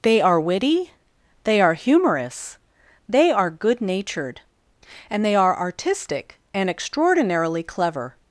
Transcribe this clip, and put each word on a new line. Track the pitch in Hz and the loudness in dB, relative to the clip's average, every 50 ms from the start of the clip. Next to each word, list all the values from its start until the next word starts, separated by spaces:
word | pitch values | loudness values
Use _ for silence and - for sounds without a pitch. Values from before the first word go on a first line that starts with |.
| - | 2
They | 226 226 220 | 2 2 4
are | 160 185 175 165 | 4 4 2 2
witty; | 156 170 180 196 226 277 320 359 359 - _ _ _ _ _ _ _ _ _ _ _ | 2 0 -2 0 0 0 0 0 -2 -6 _ _ _ _ _ _ _ _ _ _ _
they | 226 214 208 | 0 2 4
are | 190 165 165 | 4 4 2
humorous; | - - 240 285 349 370 277 165 139 123 123 - - - - - _ _ _ _ _ _ _ _ _ _ | 0 2 2 4 4 4 2 0 -2 -4 -8 -10 -14 -16 -18 -18 _ _ _ _ _ _ _ _ _ _
they | - 208 269 320 349 | 0 2 4 4 4
are | 262 202 185 170 | 4 2 0 -2
good | 160 160 - 220 247 233 | -4 -2 0 0 0 0
natured; | 220 185 185 190 202 - - 170 143 127 - - _ _ _ _ _ _ _ _ _ - - - - _ | -2 -2 -2 -4 -4 -6 -8 -6 -8 -8 -10 -14 _ _ _ _ _ _ _ _ _ -20 -20 -20 -12 _
and | - 208 214 | -4 -2 0
they | 208 208 | 2 4
are | 202 190 185 - - | 4 4 2 2 0
artistic | 180 180 - - - 359 392 - - - 147 139 - - - _ _ _ | -4 -6 -6 -6 -4 -4 -4 -4 -4 -6 -6 -6 -6 -10 -20 _ _ _
and | - 196 196 185 | -4 -2 -2 -2
extraordinarily | 170 - - - - 285 320 359 370 330 262 190 175 165 165 165 165 165 | -4 -4 -8 -8 -2 0 0 2 2 2 2 2 0 0 0 -2 -2 -4
clever. | 165 - - - 175 170 160 139 120 127 - _ _ _ | -6 -8 -4 -2 -2 -2 -2 -6 -8 -8 -12 _ _ _